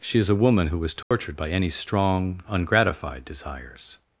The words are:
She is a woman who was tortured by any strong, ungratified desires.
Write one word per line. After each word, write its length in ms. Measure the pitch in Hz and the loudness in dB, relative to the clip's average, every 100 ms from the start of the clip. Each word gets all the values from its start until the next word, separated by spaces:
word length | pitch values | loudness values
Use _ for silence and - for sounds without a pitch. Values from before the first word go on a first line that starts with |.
She 140 | - 117 | 2 2
is 120 | 98 | 2
a 60 | |
woman 320 | 101 127 107 82 | 4 4 4 2
who 120 | 85 | 0
was 160 | 82 | -2
tortured 420 | - - 120 - 73 | -4 -2 -4 -4 -8
by 120 | 78 | -4
any 200 | 92 90 | -2 -2
strong, 720 | - - 101 98 92 92 90 - | -4 -2 0 2 2 -2 -6 -4
ungratified 720 | 95 87 110 101 80 73 65 | -2 4 4 4 0 -8 -10
desires. 760 | - 76 73 67 64 - - - _ _ | -12 -12 -10 -12 -16 -18 -18 -18 _ _